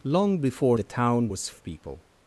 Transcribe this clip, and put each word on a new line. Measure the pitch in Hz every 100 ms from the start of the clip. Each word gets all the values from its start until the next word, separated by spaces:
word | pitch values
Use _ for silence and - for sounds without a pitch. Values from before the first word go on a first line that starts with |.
Long | 135 170 202 190
before | 135 - 135
the | 117
town | - - 120 120 117
was | 95 -
of | -
people. | - 78 - 69 _ _